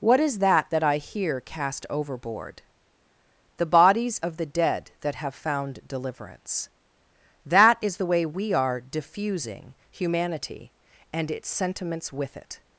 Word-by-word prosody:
What 245 +4 +6
is 295 -9 +1
that 190 -5 +4
that 160 -1 +1
I 145 -1 +4
hear 155 -1 -3
cast 140 +1 -6
overboard? 130 -7 -7 0.9
The 170 - 0
bodies 195 +8 +6
of 170 -1 -4
the 165 - -2
dead 165 +3 -1
that 145 -1 -3
have 140 -3 -6
found 140 -3 -5
deliverance. 130 -2 -6 0.7
That 210 +9 +8
is 200 -3 -2
the 190 - -1
way 175 -1 +2
we 190 +6 -3
are 130 -1 +1
"diffusing" 140 - -6 0.2
humanity, 170 -2 -3 0.4
and 160 0 -3
its - - -5
sentiments 180 -5 -4
with 140 -1 -6
it. - - -14
160 Hz, 140 wpm, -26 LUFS, 140-185 Hz, 0.9 s, That